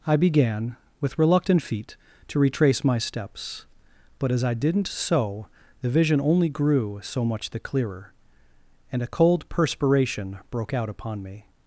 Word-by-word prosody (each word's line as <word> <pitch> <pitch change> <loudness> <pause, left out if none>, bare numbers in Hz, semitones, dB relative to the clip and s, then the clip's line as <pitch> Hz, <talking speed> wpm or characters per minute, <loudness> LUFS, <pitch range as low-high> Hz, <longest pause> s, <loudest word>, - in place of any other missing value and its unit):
I 150 - +5
began, 125 -8 +2 0.2
with 140 0 -4
reluctant 175 +2 +5
feet, 110 -5 -7 0.3
to - - -3
retrace 140 0 +4
my 125 -3 +3
steps; 115 -2 -7 0.5
but 135 - -1
as 125 0 +1
I 120 -1 +1
didn't 165 - 0
so, 110 - -1 0.3
the 125 - -1
vision 155 +1 +4
only 165 +4 +3
grew 140 -9 0
so 120 +5 -4
much 110 -2 -3
the 115 - -7
clearer; 105 -7 -4 0.8
and 125 -1 -2
a - - -3
cold 170 +4 +3
perspiration 135 - +1
broke 120 +2 -5
out 120 -4 -2
upon 105 0 -8
me. 100 +3 -14
130 Hz, 155 wpm, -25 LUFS, 110-150 Hz, 0.8 s, I